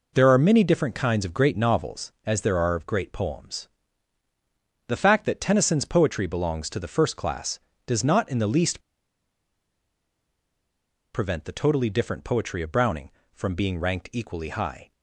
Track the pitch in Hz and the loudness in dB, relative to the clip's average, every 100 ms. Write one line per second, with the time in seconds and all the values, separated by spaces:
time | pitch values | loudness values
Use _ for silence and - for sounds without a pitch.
0 | _ 131 131 131 165 226 170 165 139 - | _ 4 6 8 8 6 6 2 0 -2
1 | 127 110 95 82 139 95 117 117 58 - | 0 0 -2 2 0 2 2 2 -2 -12
2 | - _ - 107 110 90 85 85 - 104 | -16 _ -4 0 0 2 2 0 -2 -4
3 | - - 90 71 - - - _ _ _ | -4 -4 -6 -6 -12 -14 -14 _ _ _
4 | _ _ _ _ _ _ _ _ - 117 | _ _ _ _ _ _ _ _ -8 0
5 | 196 214 - - - 208 - 156 - 175 | 2 4 0 -4 0 2 2 -2 0 2
6 | 156 - 92 87 87 80 76 - 87 - | 2 0 -4 -2 -4 -4 -6 -10 -6 -2
7 | 156 - 85 69 - - _ _ - 117 | -2 -2 -6 -6 -8 -12 _ _ -6 -2
8 | 131 196 214 123 104 139 170 - _ _ | 0 0 -2 -4 0 0 0 -4 _ _
9 | _ _ _ _ _ _ _ _ _ _ | _ _ _ _ _ _ _ _ _ _
10 | _ _ _ _ _ _ _ _ _ _ | _ _ _ _ _ _ _ _ _ _
11 | _ - 95 82 - - 147 147 120 101 | _ -8 -4 -6 -8 -2 0 0 0 -2
12 | - 90 - 120 - 90 78 120 123 78 | -4 -8 -2 -4 -2 -8 -2 0 0 -2
13 | 67 _ _ _ 101 90 98 87 90 92 | -10 _ _ _ -6 -2 -2 -2 -4 -4
14 | - 123 110 85 78 107 90 64 - _ | -6 -10 -8 -10 -8 -6 -8 -8 -20 _